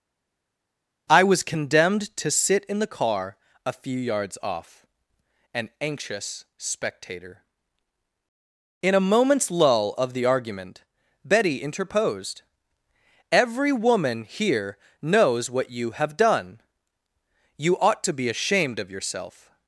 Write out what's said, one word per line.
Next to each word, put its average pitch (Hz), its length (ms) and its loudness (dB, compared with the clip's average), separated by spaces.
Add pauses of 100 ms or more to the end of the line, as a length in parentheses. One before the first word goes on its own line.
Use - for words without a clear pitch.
(1120)
I 170 120 10
was 190 200 4
condemned 160 720 0
to 156 140 -4
sit - 360 0
in 202 140 -4
the 214 60 -2
car 98 520 -4 (260)
a 123 80 -2
few 131 260 -8
yards 104 440 -4
off, 87 420 -8 (720)
an 113 160 -6 (100)
anxious - 640 -8 (140)
spectator. 92 880 -10 (1400)
In 185 100 2
a 190 160 4
moment's 254 420 4
lull 127 460 4
of 127 160 -2
the 123 140 -2
argument, 113 580 -4 (400)
Betty 160 380 2
interposed: 156 800 -4 (880)
"Every 247 400 2
woman 190 520 0
here 110 520 -2 (240)
knows 147 480 2
what 123 220 -4
you 120 220 -6
have 151 220 -4
done. 120 460 0 (960)
You 170 220 0
ought 202 260 2
to 180 80 -2
be 127 160 -4
ashamed 131 500 -2
of 98 120 -8
yourself." 95 600 -12 (180)